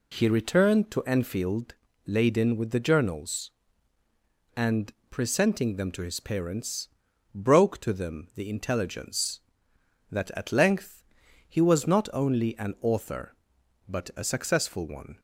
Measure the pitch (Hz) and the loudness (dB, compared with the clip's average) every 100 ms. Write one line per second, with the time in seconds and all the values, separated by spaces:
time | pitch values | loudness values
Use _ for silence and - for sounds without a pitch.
0 | _ - 113 113 113 180 202 214 202 - | _ 0 2 2 2 4 6 4 2 -4
1 | - 131 120 98 90 107 120 - _ _ | 0 0 0 -2 -2 -2 -6 -20 _ _
2 | - 104 117 113 113 113 113 123 120 156 | -4 2 2 4 2 0 -2 -2 2 2
3 | 110 78 76 - - _ _ _ _ _ | 2 -4 -10 -10 -12 _ _ _ _ _
4 | _ _ _ _ _ - 117 110 104 _ | _ _ _ _ _ -4 0 0 -4 _
5 | _ - 120 - 208 208 120 95 95 87 | _ -6 -2 2 2 2 -2 -2 -4 -4
6 | 87 - - 101 85 95 - - - _ | -8 -8 -6 -6 -4 -6 -6 -10 -10 _
7 | _ _ _ 101 107 151 196 - - 95 | _ _ _ -4 6 6 6 0 -4 -4
8 | 87 82 87 - 101 107 - 120 90 - | -6 -8 -12 -10 -6 -6 -2 -2 -2 -6
9 | - - - - _ _ _ _ _ _ | -8 -6 -6 -8 _ _ _ _ _ _
10 | _ 101 - - - 117 185 196 - - | _ -6 -6 -8 -2 2 4 2 -4 -20
11 | _ _ _ _ _ 160 170 160 147 196 | _ _ _ _ _ 2 6 4 4 2
12 | 208 135 139 123 113 113 104 - 117 110 | 2 -2 0 2 0 -2 -6 -2 0 0
13 | - 65 - _ _ _ _ _ - 92 | -2 -10 -10 _ _ _ _ _ -8 -8
14 | - - 95 127 - 165 - 98 78 71 | -6 -8 -4 -4 0 -2 -2 -8 -8 -10
15 | - 80 | -14 -18